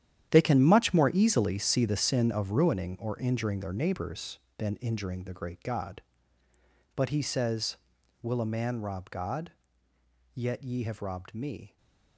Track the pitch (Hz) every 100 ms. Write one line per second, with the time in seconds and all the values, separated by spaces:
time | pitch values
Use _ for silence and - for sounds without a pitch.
0 | _ _ _ 156 165 135 143 214 - 175
1 | 139 180 220 135 98 98 - - 113 101
2 | - 127 117 107 95 110 170 98 90 92
3 | 107 - 127 123 107 101 92 98 170 190
4 | 85 - - - _ - 107 104 120 110
5 | 98 92 95 87 87 87 - 117 92 -
6 | _ _ _ _ _ _ _ _ _ -
7 | 131 147 131 135 120 113 - - _ _
8 | _ _ 117 123 110 113 117 123 104 95
9 | 92 92 92 135 170 _ _ _ _ _
10 | _ _ _ - 120 120 131 123 113 107
11 | 98 92 90 113 143 98 101 _ _ _
12 | _